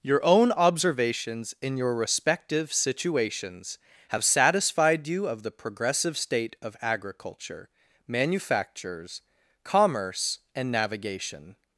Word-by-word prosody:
Your 140 +1 +2
own 220 +7 +7
observations 130 - +1
in 135 0 -4
your 125 -1 -1
respective 155 +6 0
situations 110 - -2 0.3
have - - -3
satisfied 160 -5 +4
you 185 +5 -3
of 110 - -7
the 110 - -7
progressive 135 +9 -2
state 115 -1 -2
of 110 -3 -11
agriculture, 110 -4 -7 0.4
manufactures, 120 - -3 0.4
commerce, 185 - +1 0.2
and 130 -1 -4
navigation. 100 -6 -5
125 Hz, 100 wpm, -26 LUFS, 110-160 Hz, 0.4 s, own